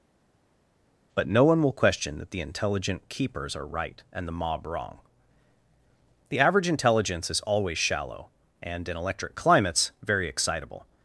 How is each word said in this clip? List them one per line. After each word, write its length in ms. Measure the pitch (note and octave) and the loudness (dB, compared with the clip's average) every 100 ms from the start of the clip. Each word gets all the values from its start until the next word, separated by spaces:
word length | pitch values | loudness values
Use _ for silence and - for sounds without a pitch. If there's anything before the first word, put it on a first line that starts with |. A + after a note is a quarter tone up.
| _ _ _ _ _ _ _ _ _ _ _ | _ _ _ _ _ _ _ _ _ _ _
But 140 | - D#2+ | -2 2
no 160 | A2 | 6
one 180 | D3 E3 | 6 6
will 120 | C#3+ | 2
question 460 | - G#2 - - D2+ | 4 2 2 -6 -8
that 120 | - | -8
the 100 | F#2+ | -8
intelligent 680 | D2 - G#2+ G2+ F#2 F2+ _ | -6 -4 -2 0 -2 -6 _
keepers 460 | - C3 C#2+ C#2+ | -4 -4 -4 -8
are 120 | D#2 D2 | -8 -8
right 340 | D#2+ E2 - _ | -6 -6 -10 _
and 140 | F#2 E2+ | -8 -6
the 60 | |
mob 320 | E2+ E2 D#2 | -4 -4 -4
wrong. 340 | D#2 D#2+ B1 - _ _ _ _ _ _ _ _ _ _ _ _ _ | -4 -8 -8 -14 _ _ _ _ _ _ _ _ _ _ _ _ _
The 100 | C3 | 4
average 300 | D3 G3 F3 | 4 4 0
intelligence 600 | D3+ A#2+ A2+ F#2+ E2+ - | 2 4 4 2 -4 -4
is 120 | - | -6
always 360 | - G#2 F#2+ D#2 | 0 0 0 -2
shallow, 520 | - D2+ C2+ G#1 - _ _ _ | -2 -2 -6 -12 -16 _ _ _
and 240 | F2 F2 F2+ | -8 -6 -6
in 100 | E2 | -4
electric 380 | F2+ - - | -4 -4 -8
climates 560 | - D#3+ E3 F#2+ - - _ | -2 4 4 4 0 -2 _
very 260 | G#2 G2+ E2+ | -2 0 0
excitable. 560 | - - D#2+ C2+ G1+ - _ | -2 -2 -4 -6 -14 -18 _